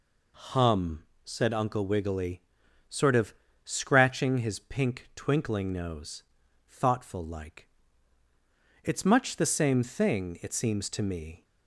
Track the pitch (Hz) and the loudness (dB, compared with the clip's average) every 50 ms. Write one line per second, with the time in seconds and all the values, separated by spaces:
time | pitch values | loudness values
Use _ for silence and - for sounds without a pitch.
0 | _ _ _ _ _ _ _ - - - - 131 123 120 110 95 90 85 80 78 | _ _ _ _ _ _ _ -20 -16 -4 2 4 6 6 6 4 0 -2 -4 -8
1 | - _ _ _ _ - - - 131 113 113 110 110 107 - 110 101 95 104 104 | -10 _ _ _ _ -14 -4 0 0 0 2 0 -2 -2 -2 -2 0 0 0 0
2 | 98 104 95 95 92 90 90 - _ _ _ _ _ _ _ _ _ _ - - | 0 -2 -2 -2 -2 -4 -6 -8 _ _ _ _ _ _ _ _ _ _ -4 2
3 | - 139 123 120 107 - - _ _ _ _ _ _ - - - - - 143 131 | 2 4 4 4 2 0 -8 _ _ _ _ _ _ -10 -8 -8 -2 4 6 6
4 | 131 127 127 - 147 131 131 127 113 113 98 - _ _ - 135 135 123 120 - | 6 6 4 -2 -2 0 0 0 -2 -4 -4 -6 _ _ -4 -2 -2 -2 -2 -6
5 | - - - - - - 139 156 143 - 110 101 95 95 92 90 87 85 80 76 | -16 -20 -20 -6 -2 0 0 0 0 -2 -2 -2 -2 -2 -4 -4 -6 -6 -8 -10
6 | 78 - - - _ _ _ _ _ _ _ _ _ _ - - - 127 123 120 | -12 -14 -14 -16 _ _ _ _ _ _ _ _ _ _ -8 0 2 2 2 0
7 | - - - 92 82 80 82 78 76 78 _ - - _ _ _ _ _ _ _ | -4 -10 -10 -8 -8 -8 -8 -10 -12 -14 _ -20 -20 _ _ _ _ _ _ _
8 | _ _ _ _ _ _ _ _ _ _ _ _ _ _ _ _ _ - 151 - | _ _ _ _ _ _ _ _ _ _ _ _ _ _ _ _ _ -4 -4 0
9 | - 190 220 262 - - - - 170 - - - 160 139 131 127 123 - - - | 4 4 4 4 4 0 -2 -2 0 0 2 2 2 4 4 2 0 -2 -2 0
10 | 214 208 131 98 92 90 85 - - - - - - 117 107 101 95 - - - | 0 2 2 0 -2 -6 -8 -10 -10 -8 -6 -2 -2 0 -2 -2 -4 -6 -4 -4
11 | 107 98 92 85 78 80 82 - _ _ _ _ _ | -4 -2 -4 -6 -8 -12 -14 -18 _ _ _ _ _